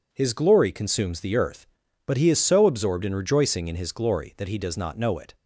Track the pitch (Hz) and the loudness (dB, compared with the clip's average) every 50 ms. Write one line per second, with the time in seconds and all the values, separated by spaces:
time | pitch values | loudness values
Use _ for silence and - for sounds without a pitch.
0 | _ _ _ - 101 107 117 - 151 185 214 196 131 95 - - 107 98 - - | _ _ _ -2 -2 -2 -2 0 4 4 6 6 4 2 -2 -4 -4 -4 -2 -2
1 | 104 90 85 - - 92 101 123 95 - - - - _ _ _ _ _ _ _ | -2 -2 -4 -6 -4 -2 0 0 0 0 -4 -14 -20 _ _ _ _ _ _ _
2 | _ - 139 127 156 170 151 - - - 180 196 214 196 135 104 107 98 90 90 | _ -4 -2 2 4 2 4 2 2 4 4 6 6 4 4 2 -2 -2 -2 0
3 | - 185 98 98 95 95 139 147 143 - - 92 85 85 85 85 90 82 - - | -2 -2 -2 -4 -2 2 2 2 2 2 0 -4 -4 -6 -6 -6 -8 -8 -6 -4
4 | 113 117 101 80 69 - _ - 101 92 110 104 90 90 82 104 90 80 - 110 | -2 0 0 -2 -4 -8 _ -10 -8 -6 -6 -6 -6 -6 -4 -6 -6 -6 -6 -4
5 | 117 117 92 73 - - - _ _ | -2 -2 -2 -4 -8 -16 -20 _ _